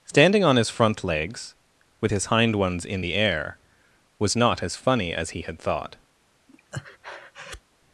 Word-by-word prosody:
Standing 180 +8 +6
on 140 -7 +5
his 115 -2 +3
front 110 -2 0
legs, 80 -4 -5 0.5
with 110 - -1
his 100 -3 -2
hind 115 -1 +3
ones 90 -4 -2
in 100 -3 -6
the 85 0 -4
air, 105 0 0 0.6
was 105 0 +1
not 120 -4 +2
as 90 - -5
funny 115 -11 -1
as - - -5
he - - -9
had - - -12
thought. - - -5
110 Hz, 150 wpm, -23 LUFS, 90-115 Hz, 0.6 s, Standing